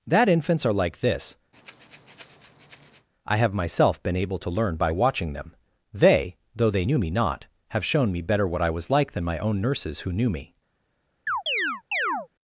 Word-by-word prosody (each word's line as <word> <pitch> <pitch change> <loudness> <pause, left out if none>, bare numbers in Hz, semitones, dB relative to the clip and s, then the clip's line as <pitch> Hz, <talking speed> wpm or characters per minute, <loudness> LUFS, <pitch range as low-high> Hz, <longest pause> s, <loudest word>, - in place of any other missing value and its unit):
That 240 -2 +5
infants 165 -3 +3
are 110 - +3
like 90 -4 -2
this, - - 0 1.9
I 105 - +1
have 115 -3 +2
myself 85 -4 +2
been 90 0 -2
able 95 0 -2
to 90 - -6
learn 95 -3 -1
by 80 - +1
watching 90 - +1
them; 70 - -12 0.4
they, 90 - +5 0.2
though 110 -1 +3
they 95 -3 0
knew 150 - +1
me 90 -8 -1
not, - - -1 0.2
have - - -2
shown 135 -10 +3
me 85 -1 -3
better 100 +3 +1
what 90 +1 -2
I 85 - +2
was 85 +7 -3
like 145 +1 +3
than 85 - -4
my 85 -1 -3
own 105 -1 -1
nurses 125 - -2
who 95 - -5
knew 115 +8 0
me. 80 -2 -7
95 Hz, 175 wpm, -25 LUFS, 85-120 Hz, 1.9 s, That